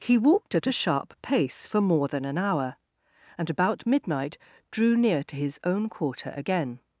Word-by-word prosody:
He 245 0 +5
walked 300 - +4
at - - +2
a - - +2
sharp - - 0
pace - - -1
for 210 - +1
more 165 -8 +3
than 140 -1 -4
an 140 +3 -4
hour, 155 -10 -1 0.6
and 170 -1 -2
about 180 +4 0
midnight 160 - 0 0.3
drew 230 +1 +3
near 220 -11 +4
to 150 - -12
his 145 +1 -4
own 200 +5 0
quarter 145 - -5
again. 140 -5 -2
170 Hz, 180 wpm, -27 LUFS, 140-220 Hz, 0.6 s, He